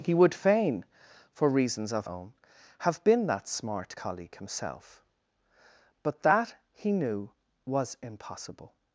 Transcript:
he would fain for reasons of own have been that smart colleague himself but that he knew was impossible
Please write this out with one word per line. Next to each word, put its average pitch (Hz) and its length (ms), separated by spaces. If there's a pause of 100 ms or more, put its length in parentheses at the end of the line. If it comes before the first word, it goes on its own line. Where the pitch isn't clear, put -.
he 170 80
would 175 200
fain 196 520 (460)
for 147 180
reasons 117 440
of 107 160
own 90 300 (460)
have - 260
been 220 220
that 104 220
smart 104 480
colleague 90 440
himself - 680 (960)
but - 200
that 208 340 (160)
he - 200
knew 117 400 (340)
was 131 360
impossible - 720 (220)